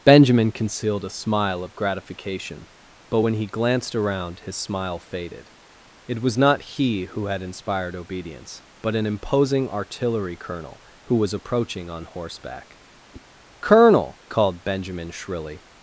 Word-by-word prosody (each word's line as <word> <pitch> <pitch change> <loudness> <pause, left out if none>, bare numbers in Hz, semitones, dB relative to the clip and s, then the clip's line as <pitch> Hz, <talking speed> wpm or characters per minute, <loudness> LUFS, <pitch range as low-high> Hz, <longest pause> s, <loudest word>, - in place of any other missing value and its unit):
Benjamin 125 -6 +9
concealed 105 -2 -2
a 95 - -8
smile 100 -4 -1
of 90 - -11
gratification, 95 -1 -6 0.4
but 115 - +3
when 110 0 +3
he 110 -1 -3
glanced 120 +3 0
around 95 -4 -3
his 95 0 -6
smile 95 -4 -3
faded. 85 -2 -10 0.6
It 120 -2 -5
was 130 -2 +1
not 140 +2 +3
he 115 -10 0
who 105 +1 -6
had 100 -1 -3
inspired 95 -1 -5
obedience, 90 -2 -11 0.2
but 110 0 -1
an 110 -1 0
imposing 135 +5 +1
artillery 105 -3 -3
colonel - - -11 0.2
who 125 - +2
was 105 -2 +1
approaching 105 -5 -3
on 85 0 -10
horseback. 85 -1 -12 0.8
"Colonel!" 220 0 +8
called 90 -2 +1
Benjamin 95 -3 -5
shrilly. 80 -5 -9
100 Hz, 135 wpm, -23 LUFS, 90-115 Hz, 0.8 s, Benjamin